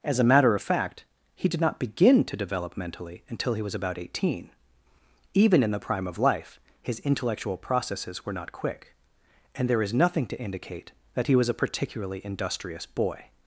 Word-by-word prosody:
As 145 -4 0
a 125 - +4
matter 125 -2 +7
of 100 - -1
fact, - - -2 0.3
he 185 - 0
did 165 - -2
not 160 -2 +1
begin 185 - +6
to - - -6
develop 90 -3 -5
mentally 85 -1 -9
until 120 +1 -2
he 110 - -4
was 105 0 -5
about 90 -4 -3
eighteen, 90 - -3 0.8
even 195 -7 +7
in 110 -3 +1
the 105 - -4
prime 95 -1 -2
of 90 -2 -7
life - - +1 0.2
his 115 -2 -5
intellectual 120 -8 -1
processes 100 -6 -3
were 100 - -5
not 90 -3 -8
quick, - - -7 0.6
and 125 - 0
there 120 -3 +3
is 100 0 -2
nothing 165 +1 +3
to - - -7
indicate 95 -6 -9 0.2
that - - -1
he 135 - +4
was 125 -1 +5
a 120 - +1
particularly 95 -4 -4
industrious 100 -2 -5
boy. - - -4
110 Hz, 185 wpm, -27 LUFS, 95-130 Hz, 0.8 s, matter